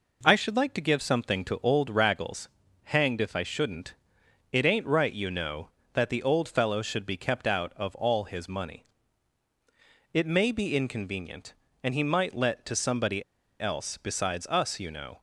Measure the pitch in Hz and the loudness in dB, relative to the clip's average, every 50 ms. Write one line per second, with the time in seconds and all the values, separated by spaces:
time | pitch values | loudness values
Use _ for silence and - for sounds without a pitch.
0 | _ _ _ _ - 151 202 208 - - 208 247 269 269 - - 147 156 151 139 | _ _ _ _ 6 6 6 6 2 0 2 2 0 2 0 -2 2 2 2 2
1 | - - 135 120 - - 101 92 92 - 107 - - 120 135 147 143 113 104 107 | 4 2 2 2 2 0 0 0 0 -4 -4 0 2 4 4 4 2 2 4 4
2 | 110 107 98 - 85 - - - - - _ _ _ _ _ _ _ - - 151 | 4 4 4 0 -4 -8 -8 -10 -14 -14 _ _ _ _ _ _ _ 0 2 2
3 | 147 135 120 107 107 - - 90 90 - - - 151 120 87 82 - - - _ | 4 4 2 0 -2 0 0 -4 -4 -2 -2 -2 -2 -2 -2 -10 -12 -14 -18 _
4 | _ _ _ _ _ _ _ _ _ _ - 131 127 156 208 226 - - 143 160 | _ _ _ _ _ _ _ _ _ _ 0 4 4 4 2 2 0 2 2 2
5 | 151 110 - 104 98 92 90 87 82 76 76 76 - - _ _ _ _ _ 127 | 2 0 -2 -4 -4 -2 -2 -2 -4 -4 -6 -8 -10 -14 _ _ _ _ _ 0
6 | 120 - 123 120 - 135 147 165 160 - - - 117 110 104 107 110 - - 113 | 0 2 0 -2 2 2 2 2 0 0 2 2 2 2 0 -2 -4 -4 -4 -6
7 | 98 98 98 - - - 127 - - 113 101 92 87 - - - 104 95 - - | -4 -4 -8 -4 -2 -2 -2 0 0 0 0 0 -2 -6 -4 -4 -6 -6 -4 -2
8 | - 120 117 107 101 - 101 87 85 - 95 98 92 78 82 - _ _ _ _ | 0 0 0 0 -2 -4 -8 -8 -8 -6 -6 -6 -6 -6 -10 -16 _ _ _ _
9 | _ _ _ _ _ _ _ _ _ _ _ _ _ _ _ _ _ _ _ _ | _ _ _ _ _ _ _ _ _ _ _ _ _ _ _ _ _ _ _ _
10 | _ _ - 160 165 160 165 180 208 240 226 220 208 165 135 139 135 120 - 117 | _ _ 0 0 0 4 2 2 2 2 0 -2 -2 0 0 0 0 0 -2 -6
11 | 98 92 98 95 87 82 82 78 - - - _ _ _ _ _ - 123 127 147 | -4 -4 -6 -6 -6 -10 -12 -14 -14 -18 -20 _ _ _ _ _ -4 -2 0 0
12 | 147 147 160 180 185 - - 120 127 120 - - _ - 120 - - 131 123 120 | 0 2 2 0 0 -2 -2 0 0 0 0 -2 _ -6 -4 -2 0 0 0 0
13 | 113 104 98 98 - _ _ _ _ _ _ _ 107 104 82 73 - - - - | 0 0 -2 -4 -6 _ _ _ _ _ _ _ -4 -2 -2 -4 -6 -8 -12 -8
14 | - 104 - - 98 92 90 90 - - 156 180 - - - - 101 80 78 76 | -8 -6 -4 -2 -2 -2 -2 -4 -4 -2 -2 -2 0 -2 -6 -8 -8 -10 -8 -10
15 | 69 62 - - | -12 -12 -14 -16